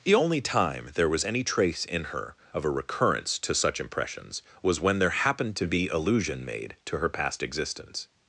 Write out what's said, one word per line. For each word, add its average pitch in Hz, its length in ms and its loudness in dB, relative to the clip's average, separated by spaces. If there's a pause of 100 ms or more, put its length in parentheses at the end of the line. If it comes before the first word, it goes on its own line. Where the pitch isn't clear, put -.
The 196 120 6
only 156 260 4
time 71 540 0
there 85 140 4
was 80 140 2
any 120 200 -2
trace - 420 2
in 82 200 -4
her 69 300 -8 (180)
of 76 100 -2
a 78 60 0
recurrence 69 720 0
to - 140 -2
such - 260 0
impressions, - 640 -8 (200)
was 87 180 2
when 98 180 4
there 92 120 4
happened 123 480 0
to 92 80 0
be 87 220 0
allusion 80 560 2
made 55 320 -8 (100)
to 80 120 -4
her 78 120 0
past 69 320 -4
existence. - 640 -8 (220)